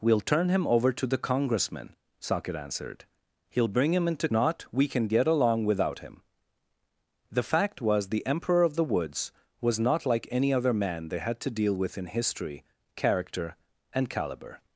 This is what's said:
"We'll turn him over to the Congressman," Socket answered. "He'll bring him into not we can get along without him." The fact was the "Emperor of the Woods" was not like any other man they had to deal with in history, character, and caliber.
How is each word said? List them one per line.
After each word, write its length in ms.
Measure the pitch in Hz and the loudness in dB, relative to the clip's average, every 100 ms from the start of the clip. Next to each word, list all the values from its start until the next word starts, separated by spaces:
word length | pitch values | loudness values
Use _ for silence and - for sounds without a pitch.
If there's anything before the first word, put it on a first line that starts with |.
"We'll 200 | 113 110 | 4 4
turn 280 | - 151 180 | 4 2 4
him 160 | 190 | 2
over 260 | 160 117 127 | 4 4 2
to 140 | 131 | 0
the 140 | 123 131 | -2 -2
Congressman," 760 | - 131 139 110 - 73 57 - _ _ | 0 0 0 0 -2 -6 -10 -18 _ _
Socket 360 | - 90 - | -2 -2 -2
answered. 500 | 80 71 - 64 50 - _ _ _ _ | -6 -6 -8 -10 -12 -18 _ _ _ _
"He'll 180 | - 117 | 0 2
bring 260 | 107 147 | 2 2
him 140 | 175 170 | 2 0
into 200 | 170 156 | 0 0
not 360 | 113 127 - - | 2 2 -2 -4
we 160 | 123 139 | 0 0
can 220 | 131 110 | 0 2
get 180 | 110 139 | 2 4
along 400 | 160 120 113 107 | 4 2 2 0
without 320 | 98 82 69 | 2 0 -2
him." 240 | 69 52 _ _ _ _ _ _ _ _ _ _ _ | -12 -16 _ _ _ _ _ _ _ _ _ _ _
The 140 | 120 | -2
fact 400 | - 160 196 - | 2 0 0 -2
was 280 | 113 104 98 | 2 2 0
the 140 | 107 | -4
"Emperor 380 | - 156 - 175 | -2 -2 2 2
of 140 | 170 151 | 4 2
the 140 | 156 | 0
Woods" 420 | 98 80 71 - _ _ _ | 0 0 -6 -10 _ _ _
was 200 | 120 110 | -2 0
not 260 | 113 147 135 | 0 0 0
like 220 | 117 - | -2 0
any 240 | 127 139 | -2 0
other 200 | 131 127 | 2 2
man 340 | 110 98 85 82 | 0 0 -2 -6
they 100 | 85 | -4
had 220 | 85 117 | -4 -4
to 100 | 139 | -4
deal 240 | 110 104 | 0 0
with 240 | 95 92 - | 2 -2 -4
in 80 | 90 | -6
history, 580 | 113 117 - 82 71 _ _ _ | -4 -4 -4 -8 -8 _ _ _
character, 600 | - 123 95 90 - 82 - _ _ _ | -2 0 0 -2 -6 -6 -10 _ _ _
and 160 | 135 135 | -4 -2
caliber. 540 | - 76 65 62 62 _ | -4 -4 -8 -12 -16 _